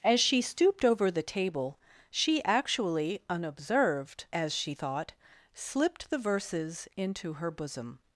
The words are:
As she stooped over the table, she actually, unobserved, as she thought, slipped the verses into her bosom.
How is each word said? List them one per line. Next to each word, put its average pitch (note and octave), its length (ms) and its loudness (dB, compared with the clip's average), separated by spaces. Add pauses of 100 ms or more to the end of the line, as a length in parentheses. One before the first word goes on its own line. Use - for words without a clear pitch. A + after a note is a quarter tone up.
As A#3 160 6
she B3+ 220 4
stooped F#4 420 2
over G#3 280 4
the E3+ 100 0
table, D#3 560 -4 (320)
she - 340 2
actually, F#3+ 840 2
unobserved, E3 1040 0
as E3 200 -2
she - 200 -4
thought, C#3+ 420 -6 (400)
slipped - 560 -2
the D4+ 100 -2
verses G3 760 -4
into F#3+ 380 -4
her D#3 160 -4
bosom. C3+ 500 -8 (160)